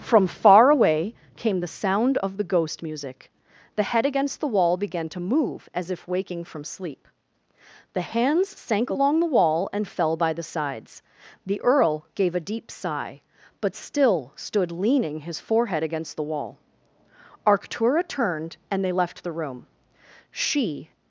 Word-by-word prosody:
From 220 -5 +5
far 215 +7 +8
away 210 - +4 0.2
came 210 -6 -1
the 175 0 -3
sound 215 - +1
of 195 0 -4
the 210 - 0
ghost 170 -3 -1
music. 145 -5 -9 0.5
The 210 - +3
head 230 +4 +1
against 275 0 -1
the 305 - -1
wall 180 -8 +3
began 175 -4 -4
to 180 +3 -9
move 250 - -1
as 180 +1 -4
if 180 -2 -6
waking 180 -1 -4
from 155 -3 -11
sleep. 165 -2 -9 0.9
The 180 - -1
hands 275 - +1
sank 235 - -2
along 280 +3 +3
the 335 -2 0
wall 165 -4 +3
and 205 -1 -2
fell 160 -2 0
by 165 -1 0
the 170 - -6
sides. 150 -7 -6 0.4
The 200 +2 -2
earl 230 - +3
gave 185 -3 +1
a 180 - 0
deep 220 +7 -7
sigh, - - -6 0.4
but - - -1
still 190 - +1
stood 190 -5 -1
leaning 180 - 0
his 165 +1 -7
forehead 225 -8 0
against 160 -1 -4
the 155 - -3
wall. 150 -1 -5 0.9
Arctura 235 - +3
turned, 170 - -3
and 195 -1 0
they 185 - 0
left 180 -1 -2
the 175 - -4
room. 150 -6 -7 0.6
She 240 - -1
185 Hz, 160 wpm, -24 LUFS, 160-230 Hz, 0.9 s, far